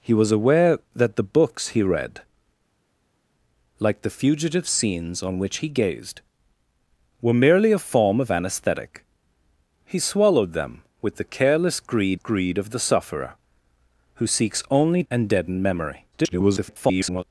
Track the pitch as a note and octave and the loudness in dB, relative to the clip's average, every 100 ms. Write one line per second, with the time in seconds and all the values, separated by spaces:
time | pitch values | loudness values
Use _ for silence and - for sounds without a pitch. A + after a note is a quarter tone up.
0 | - A2 G#2+ G#2+ A#2 D#3 F3 D#3 _ - | 2 2 4 2 4 4 4 2 _ -2
1 | A#2+ A2+ G2+ D3+ D#3+ - - A#2 G2 D#2+ | 0 0 0 2 2 -2 -4 0 0 0
2 | B1 - _ _ _ _ _ _ _ _ | -4 -12 _ _ _ _ _ _ _ _
3 | _ _ _ _ _ _ _ _ G#2+ G2+ | _ _ _ _ _ _ _ _ -2 -2
4 | G#2+ - C3+ D3+ E3 F3 - - A2 F2 | -8 -2 0 0 -2 -4 -4 -2 -2 -2
5 | E2+ F2+ F#2+ F#2 G2 - D#3+ C3+ G2+ B1 | -6 -6 -6 -4 -4 -4 -4 0 -2 -4
6 | - - _ _ _ _ _ _ _ _ | -14 -18 _ _ _ _ _ _ _ _
7 | _ _ A#2 A#2+ C3+ F#3 A3 G#3 - B2+ | _ _ 0 4 6 6 4 0 0 2
8 | G#2 A2 B2+ F2 F#2 - - D#2 - - | 2 2 0 -2 -2 -4 -4 -4 -8 -20
9 | _ _ _ _ _ _ _ _ _ F3+ | _ _ _ _ _ _ _ _ _ -6
10 | - G3 G#3 D#3 F#2+ D#2+ C#2 A#1+ _ _ | -2 2 4 4 2 -4 -6 -12 _ _
11 | G#2+ - - - C3 D#3 F3 - - A#2+ | -8 -6 -12 0 2 2 0 -4 -4 -2
12 | G2 F#2 - G#2 F#2 F2+ G2+ A#2+ - G#2+ | 0 -2 -2 -2 0 -2 -6 -6 0 0
13 | - D2+ B1+ - _ _ _ _ _ _ | 0 -8 -10 -14 _ _ _ _ _ _
14 | _ _ A2+ - A2 - - C#3 D#3+ F3+ | _ _ -4 0 -2 -4 0 2 2 0
15 | D#3+ A#2+ G#2 G2+ E2+ F#2 G2 F2 D#2 C#2+ | -2 -4 0 0 0 -2 -2 -2 -6 -10
16 | _ - E3 F2+ G2 G2 - - C3 F#2+ | _ -4 -2 2 2 0 -6 -4 -2 0
17 | F#2 F2+ - | -2 -6 -8